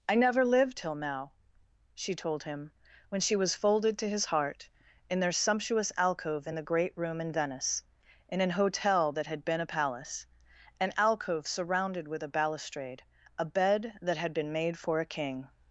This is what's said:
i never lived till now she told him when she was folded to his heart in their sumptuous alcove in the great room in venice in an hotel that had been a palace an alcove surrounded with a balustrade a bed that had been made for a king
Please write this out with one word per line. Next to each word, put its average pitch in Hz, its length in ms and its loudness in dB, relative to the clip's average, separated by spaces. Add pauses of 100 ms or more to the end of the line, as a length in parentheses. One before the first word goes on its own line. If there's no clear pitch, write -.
i 202 60 4
never 247 280 6
lived 254 360 4
till 160 160 -4
now 143 380 -4 (600)
she - 220 -4
told 156 260 -4
him 147 300 -8 (380)
when 196 100 -2
she 214 160 2
was 190 200 2
folded 214 420 2
to 214 120 -4
his 208 180 -2
heart 147 420 -2 (400)
in 185 100 0
their 180 140 2
sumptuous 214 640 0
alcove 160 500 0
in 160 80 -6
the 160 80 -4
great 165 340 0
room 165 240 -4
in 165 140 -4
venice 139 500 -2 (460)
in 180 120 -2
an 185 100 2
hotel 190 600 2
that 147 120 -2
had 151 180 -6
been 165 180 0
a 170 40 -2
palace 143 640 -4 (520)
an 190 200 0
alcove 208 480 2
surrounded 185 600 -2
with 156 160 -6
a 151 60 -8
balustrade 147 760 -4 (340)
a 165 60 0
bed 202 580 2
that 175 160 0
had 165 160 -4
been 151 180 -2
made 165 240 -2
for 160 240 -2
a 160 100 -6
king 135 380 -6 (220)